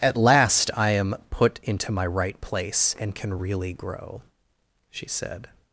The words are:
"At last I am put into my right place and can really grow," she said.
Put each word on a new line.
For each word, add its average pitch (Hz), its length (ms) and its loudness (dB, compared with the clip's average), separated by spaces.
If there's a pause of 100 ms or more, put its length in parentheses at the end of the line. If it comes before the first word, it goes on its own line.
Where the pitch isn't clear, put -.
"At 127 160 0
last 120 580 6
I 107 160 2
am 101 240 0 (140)
put - 340 2
into - 280 -4
my 92 140 0
right 92 360 -2
place - 580 -2
and 101 140 -4
can 98 260 -6
really 92 360 -4
grow," - 500 -12 (680)
she - 180 -12
said. - 400 -8 (240)